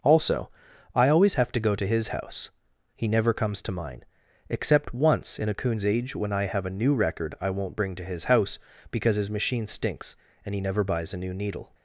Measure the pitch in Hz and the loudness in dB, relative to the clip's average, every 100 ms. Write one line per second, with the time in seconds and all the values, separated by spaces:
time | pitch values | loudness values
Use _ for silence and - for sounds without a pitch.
0 | 143 156 - 71 - - - - - 123 | 6 6 6 0 -4 -16 -20 -20 -4 2
1 | 131 160 202 - 123 - 110 98 98 113 | 4 6 4 4 0 2 0 0 0 0
2 | 110 - - - - _ _ _ _ _ | 0 -4 -6 -10 -10 _ _ _ _ _
3 | 110 110 113 110 107 104 - 90 76 58 | 0 2 2 0 -2 -2 -6 -6 -6 -10
4 | - _ _ _ _ 120 - 151 - 120 | -16 _ _ _ _ -4 2 2 2 0
5 | 156 104 - - 107 101 123 113 101 117 | 2 2 -2 -4 -4 -2 -2 0 0 0
6 | 123 - 101 101 101 101 95 95 127 135 | -2 -6 -2 -2 -2 -2 -4 0 2 4
7 | 87 - 78 - 95 98 95 - 98 90 | 2 0 -6 -4 -4 -2 -4 -4 -4 -4
8 | 87 87 - 123 98 - _ - - 107 | -8 -6 2 2 2 -6 _ -20 -8 0
9 | 117 104 101 107 - 120 107 - 110 82 | 2 2 -2 -2 -2 -2 -4 -2 -2 -4
10 | - - _ _ - 101 95 98 98 85 | -10 -12 _ _ -6 -2 0 0 0 -2
11 | 85 90 92 92 104 85 - _ | -2 -6 -6 -4 -4 -6 -12 _